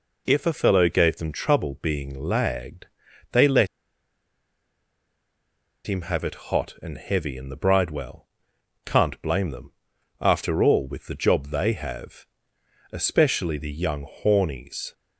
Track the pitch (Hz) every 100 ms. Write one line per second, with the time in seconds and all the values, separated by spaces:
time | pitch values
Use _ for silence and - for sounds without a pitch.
0 | _ _ - 143 170 156 117 95 87 90
1 | 82 - 80 - - 147 78 69 80 73
2 | 69 69 76 113 107 62 62 82 - _
3 | _ - _ 123 143 131 101 _ _ _
4 | _ _ _ _ _ _ _ _ _ _
5 | _ _ _ _ _ _ _ _ - 95
6 | 82 85 80 - - 85 - - 85 71
7 | - 95 76 65 67 69 92 95 87 73
8 | 64 65 _ _ _ _ _ _ - 131
9 | 80 - 78 87 90 62 67 _ _ _
10 | _ _ 98 87 - 82 131 110 67 69
11 | - 73 104 85 69 73 98 98 71 60
12 | - - _ _ _ _ _ _ _ 87
13 | - - 147 - 87 76 76 73 85 73
14 | 71 - 107 104 85 65 65 - - _
15 | _